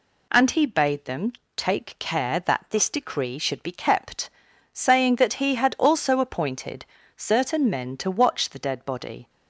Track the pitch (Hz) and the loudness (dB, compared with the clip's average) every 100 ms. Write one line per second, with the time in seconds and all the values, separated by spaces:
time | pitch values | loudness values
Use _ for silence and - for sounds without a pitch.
0 | _ _ _ 240 254 320 285 156 147 143 | _ _ _ 4 4 2 2 2 2 0
1 | - 131 214 - _ - - 220 - - | -4 -4 -4 -6 _ -6 -2 -2 -4 -12
2 | - 160 123 160 170 135 _ 143 - - | -4 -2 0 -2 0 -2 _ -2 0 -2
3 | - - 123 131 - 131 - - - - | -6 -4 -4 -4 -6 -6 -8 -4 0 0
4 | - - - _ _ _ _ - - 254 | 0 -12 -12 _ _ _ _ -4 2 4
5 | 254 240 226 - 277 247 262 - 285 311 | 4 4 2 2 -2 2 0 2 2 2
6 | - 262 247 - 147 131 135 123 - _ | 2 0 0 -2 -4 -4 -10 -12 -16 _
7 | _ _ - 220 262 320 262 139 127 131 | _ _ 0 2 2 2 0 0 -6 -4
8 | 190 185 247 - - - 139 131 - 127 | -4 2 2 2 -8 -4 -4 -4 -6 -6
9 | 123 117 120 _ | -8 -12 -16 _